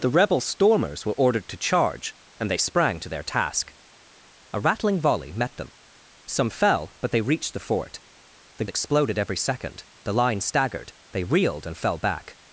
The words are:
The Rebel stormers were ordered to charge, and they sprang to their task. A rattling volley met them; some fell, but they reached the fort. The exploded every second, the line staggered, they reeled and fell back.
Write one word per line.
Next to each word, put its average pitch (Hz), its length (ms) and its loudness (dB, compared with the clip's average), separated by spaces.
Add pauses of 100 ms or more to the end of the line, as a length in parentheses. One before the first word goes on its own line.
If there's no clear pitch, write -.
The 135 80 2
Rebel 160 320 4
stormers 160 640 2
were 107 80 0
ordered 123 360 2
to 101 80 -10
charge, - 580 0 (240)
and 107 100 -2
they 92 80 0
sprang 120 440 0
to - 80 -10
their 76 120 -4
task. - 540 -2 (760)
A 104 80 -2
rattling 190 400 2
volley 107 320 0
met 117 260 -4
them; - 140 -10 (540)
some 120 240 0
fell, 117 520 2
but 123 100 -2
they 117 100 2
reached 135 320 -2
the - 60 -6
fort. - 400 -4 (580)
The 113 100 -2
exploded 127 520 0
every 110 180 -2
second, - 480 -6 (200)
the 101 100 -2
line 117 260 2
staggered, 131 540 -2 (160)
they 95 120 -2
reeled 104 440 0
and 82 100 -6
fell 87 220 0
back. 90 400 -4 (140)